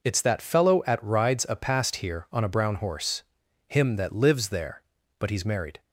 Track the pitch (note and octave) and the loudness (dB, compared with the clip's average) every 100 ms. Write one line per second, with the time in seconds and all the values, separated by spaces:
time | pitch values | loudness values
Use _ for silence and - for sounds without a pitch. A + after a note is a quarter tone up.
0 | B2 - B2 A2 - E3 F3+ F#3 - A#2 | -2 0 0 0 2 4 6 4 2 -2
1 | G#2 A2 A#2 C3 - A2 - C3 A#2+ - | 2 2 2 0 -2 -4 -2 0 -2 -4
2 | F2+ E2+ - A#2+ G#2 G#2+ G#2+ G2 G2+ D#2 | -6 -6 -4 -2 0 0 0 -2 -4 -4
3 | - - _ _ _ _ _ C#3+ C3+ G#2 | -6 -6 _ _ _ _ _ 2 2 0
4 | F#2 G#2 C#3 C#3 G2+ F#2+ D2+ - _ _ | -4 2 2 4 -2 -4 -6 -12 _ _
5 | _ _ G#2 G#2 G2 G2+ D2+ - _ | _ _ -4 -2 -2 -4 -6 -12 _